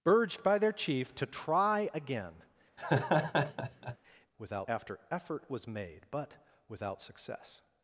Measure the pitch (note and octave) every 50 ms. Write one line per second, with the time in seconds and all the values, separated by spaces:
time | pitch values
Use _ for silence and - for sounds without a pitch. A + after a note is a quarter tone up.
0 | _ E3+ G3 A3+ A#3 F#3 - - - F#3+ G3+ G#3 G#3 G#3+ G#3+ - - - C#3 C3
1 | B2+ - - - C#3+ - - - - - D#3+ F3+ G3 G#3 G#3+ G#3 G#3 - - D#3
2 | D3 C3 C3+ A2+ F#2+ F2 E2 E2+ - _ _ _ _ _ _ - - - D3+ B2+
3 | - - D#3+ D3+ D#3 - - D#3 C#3 - - - C3+ - - - - B2+ B2 _
4 | _ - - - _ _ _ _ A2 G2+ G#2+ G2 F#2+ B2 A#2 G#2+ - - G2+ -
5 | - _ D#3+ F3+ - - D#3+ C#3+ - - C3+ A#2 - A#2+ A2 G#2+ G2 F2 D#2 -
6 | - _ - D3 C#3+ - - - _ _ _ _ _ _ A2 G2+ G#2 G2 G2 -
7 | - - - - - - A#2 - - - - - _ _ _ _